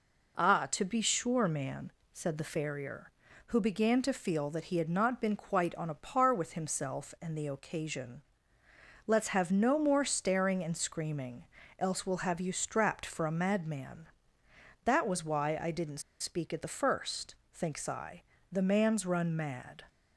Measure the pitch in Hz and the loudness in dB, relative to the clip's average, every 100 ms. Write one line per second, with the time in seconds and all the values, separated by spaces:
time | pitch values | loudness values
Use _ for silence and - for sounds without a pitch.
0 | _ _ _ - 175 175 139 - 190 226 | _ _ _ 2 6 6 4 -2 0 0
1 | - - 247 247 196 147 135 135 139 _ | 2 0 2 2 2 0 -4 -6 -12 _
2 | _ - 180 156 156 165 147 143 139 - | _ -4 -4 -2 -4 -2 -2 -4 -8 -12
3 | - _ _ - - 233 208 185 214 247 | -16 _ _ -20 0 2 2 2 4 4
4 | 254 254 - 156 147 160 - 175 160 175 | 2 -2 -2 0 0 -4 -2 0 2 2
5 | 233 247 220 202 - 196 175 - 165 147 | 2 2 -2 -2 0 2 2 -2 -6 -6
6 | - 262 254 233 160 175 156 - 135 135 | -2 4 4 4 -2 -4 -4 -4 -4 -6
7 | - - 165 156 147 139 - 165 156 135 | -8 -10 -6 -4 -4 -6 -6 -6 -4 -6
8 | 120 131 _ _ _ _ _ - - - | -8 -14 _ _ _ _ _ -20 -20 -12
9 | - 220 - 196 170 190 233 302 294 277 | 2 2 4 0 4 4 4 4 4 4
10 | 269 - - 190 190 185 165 165 - - | 2 0 2 2 2 0 -2 -4 -4 -4
11 | 156 147 127 120 - - - - 190 180 | -4 -4 -6 -12 -18 -20 -20 -2 -2 0
12 | - 180 180 170 185 - - 220 202 - | -2 0 0 0 -2 -2 0 2 2 0
13 | - - 156 160 185 208 160 139 131 160 | -8 -2 -2 0 0 0 -2 -6 -8 -14
14 | 160 _ _ _ _ - - - - 294 | -18 _ _ _ _ -20 -20 -2 2 2
15 | 262 175 156 151 147 156 165 165 160 143 | 2 -2 0 0 0 0 -2 -2 -4 -6
16 | - _ - 175 160 160 170 - 269 180 | -14 _ -6 -4 -4 -6 -8 0 0 0
17 | - - - - _ - 170 - - 127 | -4 -8 -12 -18 _ -6 -4 -4 -6 -6
18 | 82 175 _ _ _ 185 190 208 220 220 | -8 -14 _ _ _ 0 2 4 4 2
19 | 180 175 170 160 151 123 - 156 - _ | 0 0 0 0 -4 -6 -12 -18 -20 _
20 | _ | _